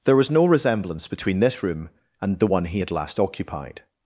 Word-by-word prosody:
There 135 - +5
was 135 +2 +4
no 160 +3 +5
resemblance 105 - +1
between 95 -1 -3
this 125 +1 +2
room 85 -4 -5 0.3
and 95 -2 -2
the 110 - +4
one 95 -4 +1
he 90 +4 -5
had 90 - -4
last 75 -3 -4
occupied. - - -5
95 Hz, 205 wpm, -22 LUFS, 85-130 Hz, 0.3 s, There